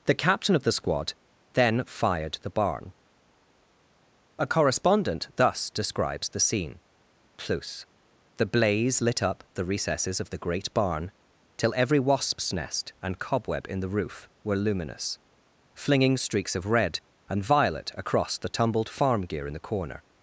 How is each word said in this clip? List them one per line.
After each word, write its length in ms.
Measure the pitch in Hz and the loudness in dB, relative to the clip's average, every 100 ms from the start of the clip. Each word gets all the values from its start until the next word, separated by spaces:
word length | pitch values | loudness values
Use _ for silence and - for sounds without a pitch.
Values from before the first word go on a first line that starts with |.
The 100 | - | 2
captain 400 | 135 165 208 - | 2 2 2 2
of 80 | 170 | 4
the 80 | 117 | 4
squad 420 | - - 73 82 - _ _ _ | 0 0 -2 -2 -10 _ _ _
then 300 | - 120 113 | 2 4 2
fired 540 | - - 107 87 78 - | -2 0 0 2 -2 -6
the 80 | 101 | -4
barn. 440 | 107 98 64 - - _ _ _ _ _ _ _ _ _ _ _ _ _ - | 0 0 0 -10 -18 _ _ _ _ _ _ _ _ _ _ _ _ _ -6
A 80 | 139 | -2
correspondent 840 | 160 143 127 175 208 156 82 - | 4 2 4 4 4 2 -4 -6
thus 340 | - 123 - - | 2 2 2 -6
describes 600 | - 104 - 73 73 - | -6 -4 -2 -2 -2 -6
the 100 | 101 | -2
scene:"' 400 | - 110 76 - _ _ _ _ _ - | 0 0 -4 -8 _ _ _ _ _ -14
plus 480 | - 92 - - - _ _ _ _ - | -4 -4 -4 -14 -18 _ _ _ _ -4
The 80 | |
blaze 560 | 107 120 110 104 123 127 | 0 4 4 4 2 2
lit 200 | 117 - | 0 0
up 220 | 107 95 - | -2 -2 -10
the 120 | - | -6
recesses 540 | 90 101 - 80 92 92 | -2 -2 -2 -2 -2 -4
of 100 | 98 | -6
the 60 | 90 | -6
great 360 | 87 87 - | -2 -2 0
barn 380 | 113 95 78 87 _ _ _ _ - | 0 2 0 -4 _ _ _ _ -2
till 160 | 113 | -2
every 240 | 123 127 147 | 0 2 2
wasp's 520 | 127 135 - - - | 4 0 0 -4 -4
nest 420 | 92 64 - - _ | -4 -4 -6 -8 _
and 180 | 95 98 | -6 -6
cobweb 480 | - 131 110 73 - | -2 -4 -2 -6 -4
in 120 | 95 | -4
the 80 | 92 | -2
roof 400 | 101 87 - - _ | -2 -2 -8 -20 _
were 120 | 107 | -2
luminous, 640 | 98 104 95 76 - - - _ _ _ _ _ | 0 0 0 -4 -8 -8 -10 _ _ _ _ _
flinging 420 | - - 139 131 131 | -8 2 4 4 2
streaks 380 | - 104 90 | 0 -2 -2
of 100 | 95 | -4
red 340 | 95 117 92 - _ _ _ | 0 2 2 -4 _ _ _
and 140 | 98 | -4
violet 480 | 101 147 113 76 - | 4 4 4 0 -8
across 420 | - - 117 - - | -10 0 0 0 -4
the 120 | 92 | -6
tumbled 400 | - 117 110 113 | 0 2 2 -2
farm 320 | - 139 113 | 0 0 2
gear 260 | 90 76 | -2 -6
in 80 | 71 | -6
the 60 | 76 | -8
corner. 440 | - 104 78 62 _ _ | -4 -4 -4 -10 _ _